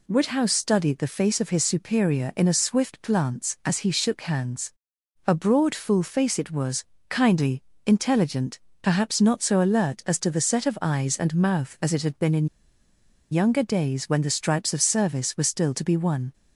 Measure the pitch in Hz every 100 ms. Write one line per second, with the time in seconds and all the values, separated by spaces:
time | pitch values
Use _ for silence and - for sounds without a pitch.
0 | - 220 294 254 233 - - 208 160 131
1 | 147 - 196 - 175 175 - 175 - 220
2 | 185 143 127 - 180 170 - 254 254 -
3 | - 208 135 123 - - - 147 196 -
4 | 233 - - 143 123 127 - _ _ _
5 | _ _ - 160 196 254 311 - - 196
6 | 165 - 262 - 147 151 131 127 - -
7 | _ - 254 170 139 131 - - - 208
8 | - 262 156 131 131 - - - 196 175
9 | 220 - 208 240 - 196 185 226 160 -
10 | - 170 180 160 - 233 277 208 165 143
11 | 135 - 165 160 190 180 135 - 156 160
12 | 156 - 160 156 156 _ _ _ _ _
13 | _ _ _ 160 208 240 240 196 143 135
14 | - 151 147 - - 156 - 151 - 220
15 | 196 139 127 - 151 - 156 131 165 170
16 | 175 139 127 _ _